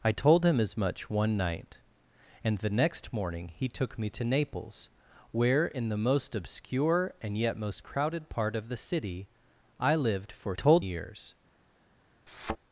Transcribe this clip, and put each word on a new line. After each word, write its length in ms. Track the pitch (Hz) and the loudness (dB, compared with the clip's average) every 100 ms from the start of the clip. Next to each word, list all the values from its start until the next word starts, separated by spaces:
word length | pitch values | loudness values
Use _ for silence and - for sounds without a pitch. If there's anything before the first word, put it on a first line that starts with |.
I 80 | 113 | 2
told 320 | 107 147 170 | 4 6 6
him 160 | 170 139 | 6 4
as 160 | 107 | 2
much 360 | - 95 - - | 2 0 -2 -4
one 260 | 107 107 107 | 0 2 2
night, 400 | 87 85 - - _ _ _ _ - - | 0 -2 -8 -20 _ _ _ _ -20 -4
and 140 | 113 104 | -2 0
the 140 | 107 | 0
next 420 | 104 165 - - | 2 2 0 -6
morning 380 | 113 92 85 85 | -4 -2 -4 -8
he 140 | - 123 | -6 -6
took 320 | - - - | -2 -4 -2
me 100 | 107 | -6
to 120 | - | -2
Naples, 640 | 120 135 147 92 82 - - _ _ - - | -2 0 -2 -6 -10 -12 -14 _ _ -20 -6
where, 360 | 117 120 139 165 | 2 4 4 0
in 220 | 127 113 | -2 -2
the 80 | 107 | 0
most 360 | 117 139 - | 2 2 0
obscure 800 | 107 82 - - 127 156 170 185 - | -6 -6 -12 -4 0 2 2 0 -4
and 160 | 107 104 | -4 0
yet 180 | 117 | 0
most 280 | - 104 - | 0 -4 -6
crowded 440 | - 139 151 165 156 | -6 -2 -2 -4 -6
part 280 | - 107 | -2 -2
of 140 | 110 113 | -2 -6
the 80 | 123 | -8
city, 500 | - 170 104 87 98 _ _ _ _ - | -2 -2 -2 -6 -10 _ _ _ _ -2
I 160 | 127 | 2
lived 360 | 160 123 98 101 | 2 2 0 -4
for 240 | - 104 | -10 -6
told 320 | 92 143 165 | 0 6 6
years. 580 | 95 85 85 - - - _ _ _ _ _ _ _ _ - - - - _ | 4 -6 -8 -12 -14 -16 _ _ _ _ _ _ _ _ -20 -14 -8 -8 _